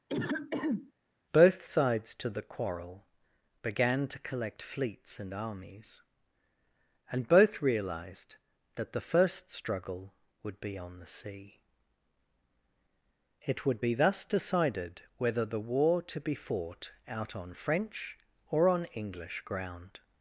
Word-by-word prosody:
Both 175 +3 +9
sides 120 -8 +2
to - - -4
the - - -5
quarrel 90 +2 -7 0.6
began 125 +5 +2
to - - -10
collect 115 -5 -6
fleets - - -6
and 95 -2 -9
armies, 100 0 -9 1.1
and 125 -2 -2
both 205 +4 +8
realized 100 - -2 0.4
that - - -6
the - - -2
first 185 +2 +3
struggle 95 -2 -6 0.3
would 105 -1 -9
be 105 -1 -6
on 90 -1 -11
the 85 - -17
sea. 100 +3 -10 1.8
It - - -3
would 125 -5 +1
be 120 0 +2
thus 190 +10 +4
decided 150 - 0
whether 120 -2 +1
the 110 0 -4
war 145 +10 +3
to 155 -3 -7
be 150 0 -2
fought 85 -7 -6 0.2
out 110 0 -6
on 90 -3 -10
French 200 +8 -3 0.3
or 165 +4 +5
on 175 -1 +2
English 95 - -8
ground. 95 -2 -8
110 Hz, 120 wpm, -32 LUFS, 95-155 Hz, 1.8 s, Both